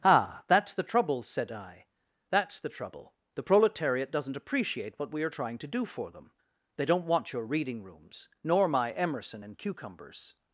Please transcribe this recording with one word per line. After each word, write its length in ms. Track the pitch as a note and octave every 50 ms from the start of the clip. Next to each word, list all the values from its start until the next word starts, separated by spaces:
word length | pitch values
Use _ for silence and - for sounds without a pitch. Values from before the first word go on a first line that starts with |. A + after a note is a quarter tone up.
| -
"Ah, 400 | F#3+ F3 C3 G2 - - - _
that's 260 | - F3 G3+ G3+ - -
the 100 | - -
trouble," 380 | - - A#3+ A3 D#3 C#3 B2+ A#2
said 280 | - - C3+ A#2+ F#2+
I, 340 | A2+ G#2 G2 F#2 F2+ F2+ _ _ _ _ _ _ _ _ _ _
"that's 300 | - G3+ F#3 - - -
the 100 | - C#3
trouble. 440 | - - B2 F#2+ - D2 - - _ _ _ _ _
The 80 | C#3 C3
proletariat 680 | - F#3 G#3 A3 G#3 G#3+ - D#3+ C#3 B2+ B2+ C3+ -
doesn't 260 | - D3 C3 C3+ C3
appreciate 600 | C#3+ _ - C#4 C#4 A#3 - - B2+ G2 G#2+ -
what 140 | - D3 A#2
we 120 | D#3 D3+ D#3
are 60 |
trying 300 | D#3+ D#3 - C3 A2+ A#2
to 100 | A2+ -
do 180 | C#3+ D3+ B3 A#3+
for 240 | - - - G#2 E2+
them! 220 | D#2+ D#2 C#2 - _ _ _ _ _ _ _ _ _
They 80 | - C#3
don't 200 | C3 E3+ F3+ E3+
want 260 | E3 E3+ D#3+ A2+ -
your 120 | - B2 A2+
reading 400 | A2 C#3+ D#3+ D3 B2+ A#2+ A2+ G2
rooms 440 | F#2+ E2 D2+ D#2 - - - - _ _ _ -
nor 260 | D#3+ E3+ F#3+ G3 E3
my 220 | D3 C3 A#2+ A#2+ -
Emerson 500 | - F3+ E3+ C#3+ A#2 - - - G#2+
and 160 | G2+ G#2 G2+
cucumbers. 760 | - - G3+ F#3+ - - G#2 F2+ D#2+ D2 C#2+ - - - - - _ _ _